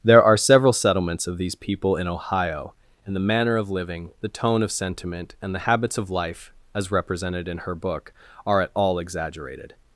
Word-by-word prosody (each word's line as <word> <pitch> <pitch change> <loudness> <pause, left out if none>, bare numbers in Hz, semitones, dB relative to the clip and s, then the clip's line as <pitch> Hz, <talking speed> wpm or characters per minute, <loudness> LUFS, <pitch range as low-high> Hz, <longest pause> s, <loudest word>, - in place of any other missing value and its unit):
There 115 0 +10
are 110 0 +8
several 130 +4 +7
settlements 90 -7 +1
of 90 0 -5
these 90 -1 -3
people 95 -1 -2
in 90 - -4
Ohio, 85 -1 -3 0.3
and 100 -1 -6
the - - -2
manner 115 +4 +2
of 110 -3 -2
living, 90 -3 -6
the 110 - -5
tone 115 +1 +1
of 105 - -2
sentiment, 90 -3 -6
and 95 0 -6
the 95 - -4
habits 115 +2 +1
of 110 -5 -4
life, 85 -2 -5 0.2
as 100 -2 -4
represented 90 -2 -3
in 85 -1 -7
her 90 +1 -7
book, 80 - -6 0.3
are 100 -2 +3
at 90 - -3
all 95 -3 +1
exaggerated. 85 -2 -8
95 Hz, 195 wpm, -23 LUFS, 90-110 Hz, 0.3 s, There